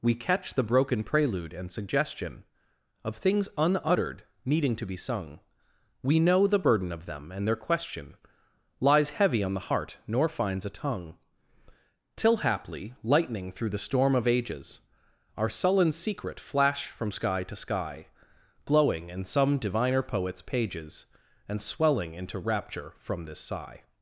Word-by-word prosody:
We 120 0 +4
catch 180 +10 -1
the 130 - +3
broken 125 0 +3
prelude 110 - 0
and 90 0 -8
suggestion 100 +1 -2 0.6
Of 110 0 -4
things 195 - +1
unuttered, 170 +2 +1 0.2
needing 140 -3 +2
to - - -5
be 95 -1 -6
sung; 90 - -4 0.6
We 150 +5 +4
know 180 +4 +6
the 200 -1 +2
burden 95 -6 +4
of 85 -1 -8
them, 75 +1 -10
and 100 +2 -4
their 110 +1 +2
question 170 - -3 0.7
Lies 150 +2 +6
heavy 150 - +2
on 95 0 -1
the 95 - -6
heart, - - -2
nor 130 +9 +2
finds 95 - -3
a 100 - -4
tongue. 95 - -5 1.0
Till 225 0 +5
haply, 105 - -3
lightning 115 - +1
through 110 +4 -3
the 100 0 -3
storm 135 +2 +3
of 125 -1 +2
ages, 120 - -1 0.5
Our 110 +1 0
sullen 180 - +4
secret 170 +6 -2
flash 140 0 +2
from 110 -2 -5
sky 95 -1 -1
to 90 - -8
sky, - - -4 0.6
Glowing 145 - +3
in 95 +2 -6
some 140 +6 +3
diviner 125 +4 +1
poet's 90 -4 -3
pages 85 -10 -4 0.4
And 105 +1 -4
swelling 115 - +2
into 90 +1 -7
rapture - - -4
from 85 - -6
this 80 -1 -8
sigh. - - -7
120 Hz, 150 wpm, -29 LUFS, 95-150 Hz, 1.0 s, know